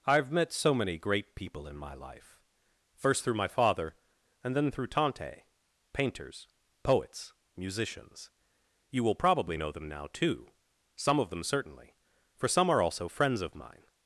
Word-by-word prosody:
I 135 - +7
have 145 -2 +3
met 170 -1 +2
so 155 - +4
many 100 -10 -1
great 100 +4 -2
people 90 -8 -11
in 75 0 -13
my 70 -1 -12
life, 65 -1 -17 0.5
first 135 -1 +2
through 120 - 0
my 100 -2 +1
father 80 -3 +2 0.5
and 125 +1 -3
then 145 0 +2
through 130 -1 -5
Tante. 145 -3 -1 0.5
Painters, - - -4 0.4
poets, - - +1 0.2
musicians. 95 +4 -6 0.6
You 125 -2 -1
will 105 -3 +3
probably 130 - +3
know 75 -1 -4
them 80 -1 -11
now, 75 -1 -10
too; - - -1 0.5
some 140 +1 +3
of 120 -8 0
them 85 -3 -7
certainly, 80 - -4 0.4
for - - -1
some 180 0 +5
are 165 - +5
also 85 0 -1
friends 135 - +1
of - - -6
mine. - - -18
105 Hz, 165 wpm, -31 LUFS, -, 0.6 s, I